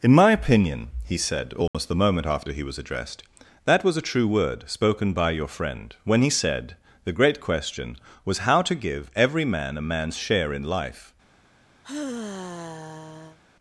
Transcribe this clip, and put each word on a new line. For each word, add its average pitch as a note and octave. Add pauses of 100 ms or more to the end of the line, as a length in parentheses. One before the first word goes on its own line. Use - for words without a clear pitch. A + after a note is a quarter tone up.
"In A#2+
my F#3+
opinion," F2+ (160)
he F2
said, C2
almost E2
the E2+
moment F2+
after D2+
he D2
was C2+
addressed, - (440)
"that F3+
was F3+
a D#3
true A#2+
word F#2+
spoken G#2+
by E2+
your D#2
friend B1+ (100)
when A2
he C#3+
said C2 (300)
the F2+
great B2+
question C#2+ (260)
was F#2+
how D#3+
to F3
give D2
every C#3+
man D2+
a D2+
man's D#2+
share E2
in C#2
life. D2+ (2500)